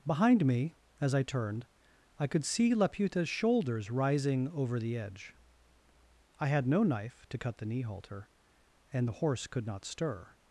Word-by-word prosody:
Behind 215 - +6
me, 130 +5 +1 0.2
as 140 -3 +1
I 140 -1 +4
turned, 120 -3 -4 0.5
I 145 - +1
could 150 +1 0
see 235 - +4
Laputa's 190 -5 +1
shoulders 125 - +1
rising 135 0 +1
over 130 -6 -2
the 115 +1 -3
edge. 100 -3 -10 1.0
I 150 - 0
had 140 -2 +2
no 175 - +5
knife 115 - -1
to 130 - -6
cut 120 -2 -6
the 110 - -9
knee 120 +4 -3
halter, 100 -2 -10 0.6
and 125 -2 0
the 115 - -2
horse 145 -5 -1
could 130 -5 -5
not 100 -4 -8
stir. - - -6
130 Hz, 165 wpm, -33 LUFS, 115-155 Hz, 1.0 s, Behind